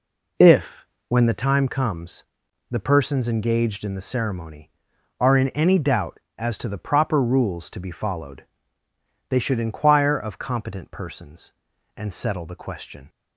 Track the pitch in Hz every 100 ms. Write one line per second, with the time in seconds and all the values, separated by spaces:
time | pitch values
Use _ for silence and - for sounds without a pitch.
0 | _ _ _ _ 175 117 - - _ _
1 | _ 123 117 107 135 139 135 - 123 82
2 | 85 - _ _ _ _ _ 120 - 143
3 | 143 139 117 113 113 117 117 101 104 95
4 | - 123 110 92 82 76 - _ _ _
5 | _ _ 127 135 131 - 165 190 143 113
6 | 85 _ _ - 120 110 113 95 - 147
7 | 156 151 120 131 113 87 - 101 90 -
8 | 107 87 73 65 - _ _ _ _ _
9 | _ _ _ 131 - 120 113 - 151 147
10 | 143 147 107 - - 120 107 92 - -
11 | 87 - 73 73 - _ _ _ _ -
12 | 104 - 120 95 82 87 - 85 - 73
13 | 69 _ _